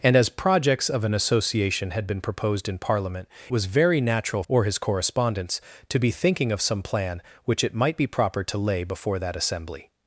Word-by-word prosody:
And 125 -1 +7
as 120 -5 +7
projects 150 -9 +3
of 130 -4 -1
an 110 -1 0
association 100 -2 +1
had 110 -1 -4
been 100 -3 -4
proposed 105 0 -3
in 95 -3 -5
parliament, 95 -4 -2 0.2
was 115 -6 -1
very 155 - +4
natural 115 -4 0
or 125 -4 +4
his 105 -2 0
correspondents, 100 -1 -1 0.3
to 135 - +1
be 120 -1 +3
thinking 155 - +1
of 105 -2 -1
some 100 -3 +1
plan 95 -4 -4 0.2
which - - +1
it - - -2
might 150 +8 +1
be 145 - +1
proper 100 -6 -1
to 100 - -4
lay 100 -3 -1
before 95 +2 -4
that 90 -1 -5
assembly. 80 -2 -4
105 Hz, 195 wpm, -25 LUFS, 95-125 Hz, 0.3 s, And